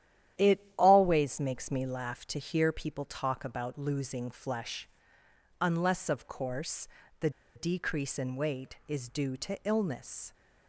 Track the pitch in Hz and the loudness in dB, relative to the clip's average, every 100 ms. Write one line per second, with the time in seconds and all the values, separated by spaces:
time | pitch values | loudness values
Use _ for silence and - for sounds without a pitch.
0 | _ _ _ - 202 196 - - 185 196 | _ _ _ 4 4 4 0 6 10 10
1 | 185 160 143 - 139 127 - 135 131 127 | 8 4 2 -2 -4 -4 -4 -2 -2 -4
2 | 123 123 - 147 - 160 160 156 156 - | -6 -8 -8 -8 -2 2 2 0 -6 -6
3 | 143 - 131 131 131 123 123 147 143 139 | -8 -4 -2 -2 -6 -6 -6 -4 -4 -2
4 | 131 127 120 - - 120 113 - - _ | -4 -6 -8 -8 -6 -6 -6 -12 -12 _
5 | _ _ _ _ _ _ 175 165 180 180 | _ _ _ _ _ _ 0 2 0 0
6 | - 143 - - 127 127 160 - - - | -2 -4 -6 -8 -6 -6 -6 -10 -14 -20
7 | - _ 156 - _ - 170 175 - 151 | -20 _ -4 -4 _ -6 -4 -2 -2 -4
8 | 139 - 127 127 156 131 131 - - 147 | -4 -4 -4 -2 -2 -2 -10 -16 -6 -6
9 | 120 - 139 131 - 196 196 220 190 127 | -4 -4 -4 -4 -6 -6 0 0 0 -4
10 | - - - _ _ _ | -10 -14 -16 _ _ _